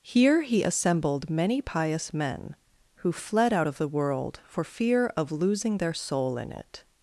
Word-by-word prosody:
Here 275 +6 +5
he 235 - +1
assembled 170 -4 +1
many 180 - +1
pious 160 - -3
men, 150 -3 -5 0.4
who 180 - -1
fled 220 +7 +1
out 160 -5 +2
of 145 -2 -4
the 155 - -1
world 145 -2 -2
for 170 - -4
fear 240 +7 +1
of 160 -2 -1
losing 200 +7 0
their 170 -3 -1
soul 130 -5 -2
in - - -8
it. - - -15
170 Hz, 170 wpm, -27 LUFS, 150-220 Hz, 0.4 s, Here